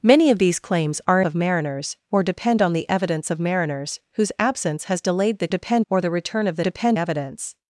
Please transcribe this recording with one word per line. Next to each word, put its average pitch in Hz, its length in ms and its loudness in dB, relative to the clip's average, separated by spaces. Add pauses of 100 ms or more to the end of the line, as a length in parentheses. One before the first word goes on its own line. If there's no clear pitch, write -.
Many 285 280 6
of 208 80 2
these 180 200 2
claims 160 500 -2
are 185 160 4
of 156 100 0
mariners, 160 640 -2 (140)
or 196 100 2
depend 214 400 0
on 170 120 2
the 160 140 -2
evidence 175 440 -2
of 160 80 -4
mariners, 170 600 -4 (120)
whose 214 260 -2
absence 202 460 -2
has 180 180 -4
delayed 196 380 0
the 165 80 -2
depend - 400 0
or 190 140 0
the 180 80 -2
return 202 380 -2
of 165 80 -4
the 170 100 -2
depend 190 400 0
evidence. 151 600 -6 (180)